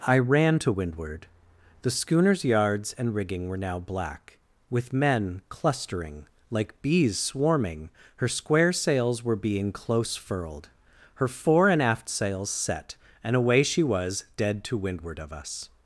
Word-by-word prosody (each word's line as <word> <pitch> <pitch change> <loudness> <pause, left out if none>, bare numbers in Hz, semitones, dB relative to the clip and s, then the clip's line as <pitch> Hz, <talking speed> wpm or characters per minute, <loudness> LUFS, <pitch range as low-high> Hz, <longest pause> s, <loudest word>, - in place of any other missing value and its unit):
I 130 0 +6
ran 145 +5 +5
to - - +1
windward. 80 -5 -6 0.6
The 125 - +1
schooner's 175 +8 +3
yards 105 -4 +1
and 120 -3 -2
rigging 90 -3 -5
were 95 - -5
now 95 -2 -5
black 90 -4 -8 0.3
with 125 +1 -3
men, 120 -10 +1
clustering 90 - -4 0.2
like 110 -2 -4
bees 140 - +2
swarming, 120 - 0 0.3
her 125 - 0
square 155 +8 +3
sails 125 -9 +1
were 115 -2 0
being 100 -1 -2
close 115 +3 -2
furled, 80 -7 -8 0.5
her 130 - 0
fore 160 +9 +4
and 170 -6 +4
aft 115 -3 +1
sails 100 -1 -2
set, - - -3 0.3
and 115 +2 +1
away 125 +2 +5
she 145 +5 +2
was, 95 - -2
dead 105 -2 -1
to 125 - -3
windward 90 -6 -6
of 80 -1 -12
us. 75 -3 -9
115 Hz, 150 wpm, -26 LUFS, 95-135 Hz, 0.6 s, I